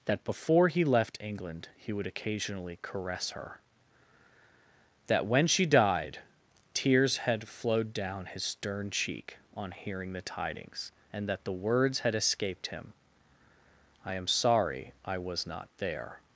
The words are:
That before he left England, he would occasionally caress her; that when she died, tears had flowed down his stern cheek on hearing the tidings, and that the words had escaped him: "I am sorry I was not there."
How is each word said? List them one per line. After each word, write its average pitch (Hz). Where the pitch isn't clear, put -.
That -
before 165
he 170
left 123
England, 92
he -
would 101
occasionally 95
caress 92
her; -
that 90
when 135
she 180
died, 101
tears 131
had 113
flowed 110
down 95
his -
stern 101
cheek -
on 101
hearing 95
the 90
tidings, -
and 104
that 98
the 104
words 117
had 113
escaped -
him: -
"I 95
am 92
sorry 92
I 95
was 90
not 82
there." 76